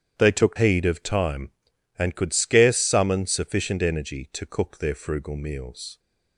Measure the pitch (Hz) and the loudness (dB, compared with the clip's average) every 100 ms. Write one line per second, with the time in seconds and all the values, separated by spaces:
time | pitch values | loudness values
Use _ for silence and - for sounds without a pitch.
0 | _ - 107 - 107 - 113 90 87 80 | _ 2 2 4 0 4 2 2 0 -4
1 | - 104 85 69 67 _ _ _ _ - | -4 -2 -2 -6 -12 _ _ _ _ -4
2 | 90 - 87 - - 117 120 - - 113 | -4 -2 -4 -4 4 6 6 4 0 2
3 | 95 95 95 - 90 101 - 92 87 80 | 2 0 -2 -6 -2 -4 -2 -2 0 -2
4 | 71 69 65 - - - 92 - 78 73 | -6 -12 -12 -14 -8 -4 -6 -4 -6 -6
5 | - 76 71 73 73 69 64 67 - - | -6 -6 -6 -8 -8 -8 -12 -14 -18 -18
6 | _ _ _ | _ _ _